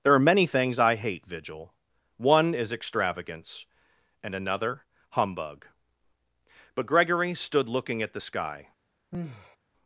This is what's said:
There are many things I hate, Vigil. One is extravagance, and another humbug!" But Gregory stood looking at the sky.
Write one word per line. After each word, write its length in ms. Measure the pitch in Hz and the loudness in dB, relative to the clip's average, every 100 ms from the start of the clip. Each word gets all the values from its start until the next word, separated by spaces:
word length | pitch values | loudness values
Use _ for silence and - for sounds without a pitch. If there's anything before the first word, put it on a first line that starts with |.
There 100 | 143 | 6
are 140 | 139 143 | 6 8
many 180 | 196 175 | 6 4
things 340 | 131 127 120 | 2 0 2
I 160 | 117 113 | 2 2
hate, 300 | 110 87 87 | -4 -8 -12
Vigil. 480 | 85 78 80 82 _ _ _ _ _ | -14 -12 -16 -16 _ _ _ _ _
One 380 | 123 156 165 | 4 6 4
is 180 | 143 110 | -2 -4
extravagance, 920 | 113 - 113 92 87 85 82 - - - _ _ _ _ _ | -6 -6 -2 -2 -4 -10 -14 -14 -18 -18 _ _ _ _ _
and 100 | 107 | -10
another 520 | 95 95 95 113 135 _ _ _ | -6 -4 -2 -2 -6 _ _ _
humbug!" 560 | - 104 87 78 71 - _ _ _ _ _ _ _ _ - _ - | -2 -2 -4 -10 -14 -20 _ _ _ _ _ _ _ _ -20 _ -8
But 100 | 120 | 2
Gregory 480 | 160 170 175 175 | 2 2 0 -2
stood 340 | 175 - 147 117 | -4 -2 0 0
looking 320 | 127 - 117 | -4 -4 -6
at 120 | 107 | -6
the 80 | 104 | -8
sky. 480 | - 98 80 73 73 _ _ _ _ 170 165 107 - _ _ _ | -8 -6 -6 -8 -18 _ _ _ _ -12 -12 -14 -20 _ _ _